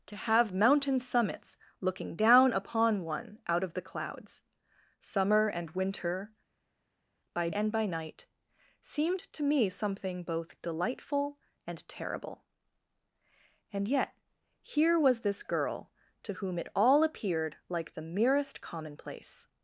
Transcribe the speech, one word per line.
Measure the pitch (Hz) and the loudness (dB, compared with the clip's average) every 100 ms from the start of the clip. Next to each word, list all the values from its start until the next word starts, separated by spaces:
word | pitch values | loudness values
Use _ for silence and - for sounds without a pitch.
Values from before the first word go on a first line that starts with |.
| - | -12
To | |
have | 202 - 220 220 | -8 2 4 4
mountain | 185 226 285 277 262 | 4 4 4 4 0
summits | - 240 202 - - - - _ | 2 2 2 -2 -10 -12 -20 _
looking | 185 180 180 165 | -4 -2 -8 2
down | 220 254 262 | 6 8 6
upon | - - 226 226 202 | 2 -2 0 2 2
one | 160 151 - 214 - | -2 -6 -6 -10 -2
out | 170 | -2
of | 180 | 0
the | 180 | -6
clouds, | - 160 151 - 214 - _ _ _ _ _ _ | -8 -8 -8 -8 -10 -10 _ _ _ _ _ _
summer | - 202 196 214 214 | -4 0 4 4 2
and | 170 165 | -2 -6
winter, | 180 190 202 170 180 214 _ _ _ _ _ _ _ _ _ _ | -2 -2 -2 -4 -4 -8 _ _ _ _ _ _ _ _ _ _
by | 175 170 | -2 -2
and | 202 214 | 0 0
by | 220 220 | 0 -2
night, | 165 160 - - _ _ _ _ _ | -2 -6 -12 -20 _ _ _ _ _
seemed | - - 320 359 - | -6 0 0 0 -6
to | - | -2
me | 285 294 196 | 0 2 2
something | - 208 196 190 180 | 0 -4 -2 -4 -4
both | 170 165 165 - | -4 -4 -6 -8
delightful | 175 160 185 262 - 285 285 285 _ _ - | -6 -2 -2 -2 -4 -2 -2 -8 _ _ -10
and | 165 - | -10 -10
terrible. | - - - - - _ _ _ _ _ _ _ _ _ _ _ _ _ | -8 -6 -6 -8 -12 _ _ _ _ _ _ _ _ _ _ _ _ _
And | 202 202 | -4 0
yet | 269 - _ _ _ _ _ | 0 0 _ _ _ _ _
here | - 294 330 339 | -4 2 4 6
was | 285 226 | 4 4
this | 208 196 | 0 -2
girl | - 165 135 110 - _ _ _ | -2 0 0 -4 -10 _ _ _
to | - | -10
whom | 185 190 175 | -6 -4 -4
it | - - | -4 2
all | 233 285 | 4 4
appeared | 311 - 202 165 160 - _ | 2 0 -2 0 -2 -6 _
like | 170 165 | -6 -4
the | - | -8
merest | 160 180 240 277 277 - | -6 0 2 2 0 -8
commonplace. | - 165 156 147 - - - - - _ | -8 -8 -8 -10 -12 -12 -12 -14 -16 _